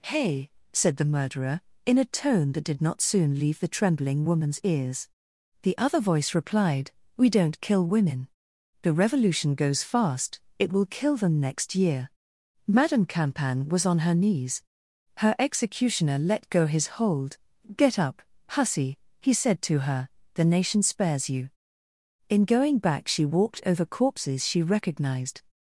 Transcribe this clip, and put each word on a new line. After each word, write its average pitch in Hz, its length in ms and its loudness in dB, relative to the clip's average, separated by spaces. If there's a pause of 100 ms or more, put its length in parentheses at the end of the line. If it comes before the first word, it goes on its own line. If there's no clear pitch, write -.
"Hey!" 175 460 -2 (240)
said 147 240 0
the 151 80 0
murderer, 139 560 -2 (240)
in 247 120 4
a 262 120 2
tone 185 440 0
that 147 100 -4
did 147 180 -4
not 156 200 -2
soon 147 380 0
leave 147 200 -2
the 180 80 -4
trembling 147 580 0
woman's 156 380 0
ears. 135 440 -2 (540)
The - 160 -2
other 285 240 0
voice 165 320 0
replied: 165 580 0 (260)
"We 247 120 4
don't 175 320 2
kill 190 240 2
women." 165 420 0 (540)
The 170 120 2
Revolution 190 600 2
goes 143 300 0
fast; 165 580 -2 (160)
it 165 160 -2
will 196 140 2
kill 285 300 -2
them 170 220 2
next 135 360 -4
year. 151 340 0 (560)
Madame 240 400 2
Campan 139 640 -2
was 175 160 0
on 175 140 2
her 170 160 2
knees. 170 480 0 (540)
Her 220 200 2
executioner 220 800 -2
let 175 320 -2
go 170 160 2
his 151 320 -2
hold. 147 400 -2 (400)
"Get 277 220 2
up, 139 240 -2 (260)
hussy," 143 480 -2 (240)
he 269 120 2
said 214 300 0
to 151 160 0
her, 135 300 -4 (240)
"the 165 120 2
nation 180 360 2
spares 160 480 -2
you!" 131 220 -4 (760)
In 208 180 4
going 262 340 2
back 151 280 -2
she - 180 0
walked 170 400 0
over 175 200 0
corpses; 139 580 -2
she 175 200 0
recognized 143 800 -4 (220)